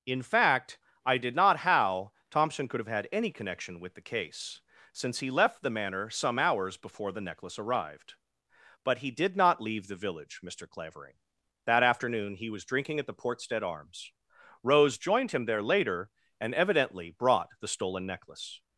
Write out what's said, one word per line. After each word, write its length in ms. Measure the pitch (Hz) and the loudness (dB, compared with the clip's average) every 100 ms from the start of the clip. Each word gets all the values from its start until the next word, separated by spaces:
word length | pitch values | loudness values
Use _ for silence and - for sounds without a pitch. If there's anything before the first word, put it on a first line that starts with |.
| - | -4
In 160 | 131 | -6
fact, 560 | 123 226 196 131 - - _ _ | 2 6 6 4 0 -20 _ _
I 140 | 131 127 | 0 2
did 160 | 123 | 2
not 220 | 131 196 160 | 4 6 6
how, 540 | 175 165 101 92 101 _ _ | 4 4 4 0 -6 _ _
Thompson 360 | 151 156 - 131 | 0 0 0 -4
could 120 | 123 | -4
have 80 | 110 | -2
had 200 | 107 - | -4 -2
any 200 | 208 226 | -4 -4
connection 480 | - 101 87 - 85 | -6 -8 -8 -10 -12
with 140 | 87 | -14
the 80 | - | -16
case, 600 | - 117 80 - - - _ _ - | -6 -6 -6 -10 -14 -14 _ _ -20
since 280 | - 127 123 | -6 -6 -4
he 100 | 131 | -2
left 320 | 135 220 - | 2 2 2
the 80 | 135 | -4
Manor 400 | 110 98 95 110 | -2 -4 -4 -6
some 300 | - 135 120 | -2 -2 2
hours 360 | 170 117 95 | 0 0 -2
before 360 | - 95 - 104 | -8 -16 -8 -8
the 100 | 92 | -6
necklace 380 | 92 78 90 - | -8 -10 -12 -10
arrived."" 560 | 107 123 78 71 - - _ _ _ _ - _ | -4 -2 -4 -12 -20 -20 _ _ _ _ -20 _
But 140 | 131 120 | -2 -2
he 140 | 139 | -2
did 240 | 120 190 | -2 -2
not 260 | 185 180 - | 4 4 4
leave 280 | 110 110 95 | -4 -6 -8
the 60 | |
village, 440 | 92 101 82 - - | -6 -6 -6 -12 -14
Mister 240 | 87 - | -14 -14
Clavering. 520 | 85 - 80 76 67 _ _ _ _ _ - | -14 -12 -12 -12 -18 _ _ _ _ _ 2
That 160 | 117 | 4
afternoon 540 | 123 127 123 117 101 92 | 6 2 -2 -2 -4 -8
he 120 | 113 | -8
was 160 | 104 | -10
drinking 360 | - 127 139 151 | -4 -4 -2 -6
at 60 | 131 | -6
the 80 | |
Portstead 480 | 104 120 120 - 113 | -6 -6 -6 -4 -4
Arms. 500 | 95 78 78 - - _ _ _ - - | -4 -8 -12 -18 -18 _ _ _ -20 -6
Rose 340 | 120 147 147 117 | 4 6 6 2
joined 340 | 170 226 254 | 0 0 2
him 140 | 131 117 | -2 0
there 160 | 110 | -2
later 500 | 107 196 131 87 98 _ _ _ | 2 2 2 -4 -6 _ _ _
and 160 | 113 | -4
evidently 560 | 127 185 160 131 92 85 | 0 2 4 2 -4 -12
brought 400 | 87 123 107 - _ | 0 4 4 2 _
the 80 | 104 | -10
stolen 400 | - 95 92 92 | -4 -4 -4 -6
necklace. 540 | 92 - 76 - - _ | -8 -12 -16 -16 -16 _